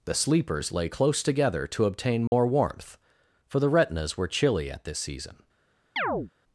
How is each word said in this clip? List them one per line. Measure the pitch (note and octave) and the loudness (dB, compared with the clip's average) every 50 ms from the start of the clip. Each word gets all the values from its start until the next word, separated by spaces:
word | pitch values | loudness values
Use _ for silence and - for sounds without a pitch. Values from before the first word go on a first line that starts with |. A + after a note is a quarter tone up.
| _ | _
The | - E2+ | -4 -2
sleepers | - - C3+ D3+ E3 - - E2 D2 D2 - | -2 2 2 2 2 2 0 -2 -4 -2 -2
lay | - F2 E2+ | -2 -2 -2
close | D#2+ - - C3+ D3+ C#3+ - | -2 0 2 2 2 2 0
together | - D#3 C#3 C#3 C#3+ B2 F2 D2 C2+ - | 0 0 0 2 0 0 0 -2 -6 -4
to | - - A2 | 0 0 0
obtain | G2+ G2 - - B2+ A#2 A2+ | 0 0 -2 -2 0 0 0
more | A#2 A2+ A#2+ B2 B2 | 2 2 2 4 4
warmth, | B2 B2+ D3 A#2 D#2+ - - - - - _ _ _ _ _ _ _ _ _ _ _ | 4 4 2 0 0 -2 -10 -18 -20 -20 _ _ _ _ _ _ _ _ _ _ _
for | - C#3 | 0 2
the | C#3 C#3+ | 2 4
retinas | D3+ E3+ D#3+ - E2 D#2+ D#2 D2+ - | 4 4 4 4 0 -4 -4 -4 -2
were | - F#2 F2 | -2 -4 -2
chilly | - - C#3+ C#3 A2+ E2 D2 C2+ | 0 2 2 4 2 2 -2 -4
at | C2 - _ | -8 -8 _
this | - D2+ | -8 -8
season. | - - - C#2+ B1+ - - - - _ _ _ _ _ _ _ _ _ _ _ - D5+ - - F3 B2+ F2 _ _ _ _ | -6 -6 -6 -8 -10 -10 -14 -16 -20 _ _ _ _ _ _ _ _ _ _ _ -4 -2 -2 -2 -2 -4 -6 _ _ _ _